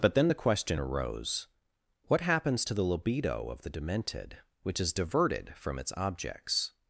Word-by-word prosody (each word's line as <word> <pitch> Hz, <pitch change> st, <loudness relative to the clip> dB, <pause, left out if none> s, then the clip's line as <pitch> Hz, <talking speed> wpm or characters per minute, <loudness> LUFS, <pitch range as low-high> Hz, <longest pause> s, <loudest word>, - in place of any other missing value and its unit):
But -, -, +6 dB
then 140 Hz, +5 st, +7 dB
the 165 Hz, -, +6 dB
question 100 Hz, -, +2 dB
arose, 70 Hz, -2 st, -2 dB, 0.6 s
what 155 Hz, -, +4 dB
happens 160 Hz, -8 st, +3 dB
to 120 Hz, -, 0 dB
the 100 Hz, -2 st, +1 dB
libido 90 Hz, -, 0 dB
of -, -, -10 dB
the -, -, -8 dB
demented, 90 Hz, +8 st, -4 dB, 0.2 s
which -, -, -2 dB
is 90 Hz, -3 st, +3 dB
diverted 90 Hz, -4 st, +1 dB
from 70 Hz, -3 st, -5 dB
its 65 Hz, -, -4 dB
objects? 95 Hz, -1 st, -1 dB
95 Hz, 165 wpm, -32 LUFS, 80-130 Hz, 0.6 s, then